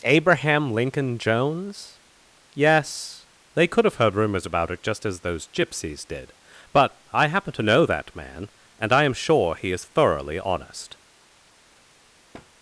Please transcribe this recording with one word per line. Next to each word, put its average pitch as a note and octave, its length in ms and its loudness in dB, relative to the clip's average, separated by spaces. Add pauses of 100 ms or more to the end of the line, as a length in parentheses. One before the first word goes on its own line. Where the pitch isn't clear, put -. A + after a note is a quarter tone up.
"Abraham D3+ 680 2
Lincoln B2 480 -2
Jones? D3+ 800 -4 (560)
Yes, D3+ 720 0 (280)
they E3+ 120 4
could A#3 160 2
have G#3 120 2
heard G#2+ 200 2
rumors G2+ 300 0
about E2+ 260 -2
it F2+ 100 -8
just - 240 -4
as F#2+ 160 -6
those E2+ 280 -6
gypsies - 580 -6
did. C#2 260 -12 (400)
But C3+ 380 2
I C3+ 160 2
happen D#3+ 260 -4
to A#2+ 100 -4
know A#2 220 6
that D#2+ 300 -4
man, C#2+ 340 -14 (300)
and A2 140 0
I C#3 100 4
am C#3 100 0
sure A2 420 2
he - 160 -6
is F2+ 140 -6
thoroughly D#2+ 540 0
honest." F2+ 580 -8 (1600)